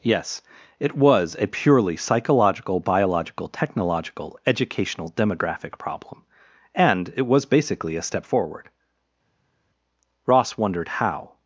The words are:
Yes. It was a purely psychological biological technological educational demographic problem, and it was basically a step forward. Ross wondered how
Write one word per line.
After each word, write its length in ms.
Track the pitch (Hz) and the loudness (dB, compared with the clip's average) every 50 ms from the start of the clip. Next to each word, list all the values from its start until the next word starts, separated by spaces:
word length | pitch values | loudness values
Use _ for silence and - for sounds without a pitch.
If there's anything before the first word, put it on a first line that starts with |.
Yes. 400 | _ 120 107 87 - - - - _ _ - - - _ _ _ | _ 0 0 0 -2 -8 -14 -14 _ _ -20 -20 -20 _ _ _
It 180 | 139 143 - | -6 -4 0
was 380 | 143 139 143 131 98 90 82 82 | 4 6 6 6 6 2 0 -2
a 80 | - 107 | -4 -4
purely 500 | 98 - - - 147 143 127 107 90 82 | -4 -4 0 4 4 4 6 4 0 -2
psychological 840 | - - - 117 117 - - 147 123 104 98 92 - - - 92 90 | -6 -2 0 0 0 2 2 2 4 4 2 2 -2 -6 -4 -4 -2
biological 680 | - 98 92 98 101 92 87 85 80 - _ - 87 | 0 0 2 2 2 2 0 -2 -4 -6 _ -12 -12
technological 920 | 82 - - 160 143 - 117 92 87 85 82 80 - _ - 80 71 - - _ | -12 -4 -6 -6 -4 -2 -4 -2 -2 -2 -4 -4 -8 _ -12 -12 -12 -14 -4 _
educational 640 | 131 120 - 131 - - - 98 - - - 82 80 | -2 0 0 -2 -4 -2 -6 -4 -4 -6 -8 -10 -8
demographic 680 | _ - 107 107 92 80 85 82 82 - - 76 - | _ 0 0 0 0 -2 -4 -4 -4 -8 -10 -16 -14
problem, 460 | _ - - - - - - - _ _ _ _ _ _ _ _ _ _ _ _ | _ -8 -8 -8 -8 -14 -18 -20 _ _ _ _ _ _ _ _ _ _ _ _
and 380 | - 185 147 98 92 87 90 - | 2 2 4 4 2 -2 -4 -4
it 100 | - 135 | -4 0
was 180 | 120 131 143 143 | 2 2 2 4
basically 520 | _ - 113 104 - 95 - - 82 80 | _ 2 2 2 0 -6 -6 -4 -6 -6
a 40 | 82 | -6
step 240 | - - - - | -6 -6 -6 -8
forward. 460 | - - - 120 90 78 78 - - - _ _ _ _ _ _ _ _ _ _ _ _ _ _ _ _ _ _ _ _ _ _ _ _ _ _ _ _ _ _ _ | -4 -2 -2 -2 -2 -2 -8 -14 -18 -20 _ _ _ _ _ _ _ _ _ _ _ _ _ _ _ _ _ _ _ _ _ _ _ _ _ _ _ _ _ _ _
Ross 320 | - 127 127 117 - - | 4 4 4 4 2 -2
wondered 300 | - 110 101 90 87 82 - - - 123 | -2 -2 -2 -2 -4 -6 -6 -4 -2 -2
how 300 | 101 76 67 - - _ _ _ | -2 -2 -4 -10 -16 _ _ _